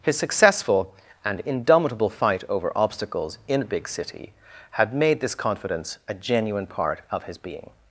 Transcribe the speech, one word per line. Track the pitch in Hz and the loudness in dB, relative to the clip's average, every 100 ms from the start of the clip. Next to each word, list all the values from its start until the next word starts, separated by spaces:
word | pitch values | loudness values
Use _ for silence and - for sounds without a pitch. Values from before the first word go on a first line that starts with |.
His | - 147 | 0 0
successful | 156 - 208 196 - 98 92 - - - | -2 6 6 6 2 2 2 -10 -20 -8
and | 104 98 | -6 -4
indomitable | 139 131 120 165 156 110 107 | -4 -2 6 6 4 0 -2
fight | - 113 95 - | 2 0 0 -2
over | 101 85 | -4 -2
obstacles | - 107 - 104 87 78 - - | 0 -2 -2 -6 -4 -6 -10 -4
in | 139 | -2
a | |
big | 110 85 - | -2 -6 -6
city | - - - - _ - - - | -10 -10 -12 -16 _ -20 -20 -10
had | - 107 | 0 0
made | 131 156 151 | 4 2 2
this | 127 | -2
confidence | - 113 101 95 82 80 - - | -2 -2 -2 -4 -6 -6 -12 -10
a | |
genuine | 98 110 117 110 101 | -10 0 0 0 -4
part | 95 - 80 76 - | -6 -4 -2 -4 -6
of | 95 | -8
his | - 87 | -8 -14
being. | 92 73 - - _ | -12 -12 -16 -20 _